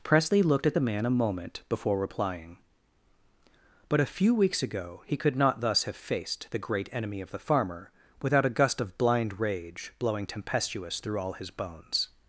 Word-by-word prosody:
Presley 160 +6 +5
looked 150 -5 +3
at 155 - +3
the - - +3
man 110 -3 0
a - - +1
moment 110 -8 -1
before 100 -2 0
replying. 90 -3 -4 1.3
But 150 - +3
a 145 - +5
few 205 - +3
weeks 195 -8 +3
ago 95 -8 -6
he 145 - -2
could 150 -2 +1
not 135 -4 +3
thus 110 -4 +4
have - - -7
faced - - -4
the - - -2
great 100 -3 -3
enemy 105 -5 -5
of 90 - -12
the - - -7
farmer 90 +1 0 0.3
without 135 -1 +4
a - - +4
gust 135 +1 +3
of 100 -7 -5
blind 115 -4 +2
rage 90 -6 -4
blowing 105 -4 -1
tempestuous 105 +2 -3
through 105 -1 -4
all 95 0 -5
his 95 -1 -10
bones. 85 -4 -2
110 Hz, 185 wpm, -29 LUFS, 95-135 Hz, 1.3 s, Presley